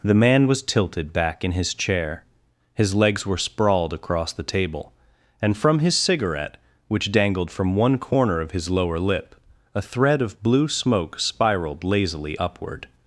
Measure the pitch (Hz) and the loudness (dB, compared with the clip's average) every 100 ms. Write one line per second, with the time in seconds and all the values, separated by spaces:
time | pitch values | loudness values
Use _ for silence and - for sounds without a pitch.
0 | 104 104 120 135 135 135 - 117 90 - | 6 6 6 6 4 2 0 0 0 -4
1 | 78 85 80 - 92 90 85 - - 92 | -4 -2 -2 -2 -2 -2 -2 -4 -2 -2
2 | 80 82 _ _ _ _ _ - 104 101 | -2 -8 _ _ _ _ _ -2 0 2
3 | 107 101 101 90 - - 107 95 82 80 | 2 0 -4 -4 -4 0 2 2 0 -6
4 | - 85 80 - 80 98 90 76 - _ | -4 -2 -2 -8 -4 -4 -4 -6 -12 _
5 | _ _ _ _ 107 104 151 156 170 - | _ _ _ _ -2 2 2 2 2 0
6 | - 175 95 73 73 - _ _ _ 104 | 0 0 -2 -4 -8 -12 _ _ _ -2
7 | 101 107 101 92 85 - 92 98 120 131 | 2 2 2 0 -4 -2 0 2 2 0
8 | - 135 120 82 80 95 82 92 90 82 | 0 0 2 0 -2 -6 -2 -2 -2 -2
9 | 95 90 - - _ _ _ 104 - 123 | -2 -2 -6 -20 _ _ _ -8 -6 0
10 | 135 147 117 - 110 131 147 - 127 107 | 2 2 -2 -2 2 2 2 -2 0 0
11 | 80 - - - 113 98 80 73 90 101 | -2 -6 -6 0 0 2 -4 -6 -2 0
12 | 95 78 76 76 87 - 92 - - _ | 0 -4 -8 -4 -6 -6 -12 -12 -16 _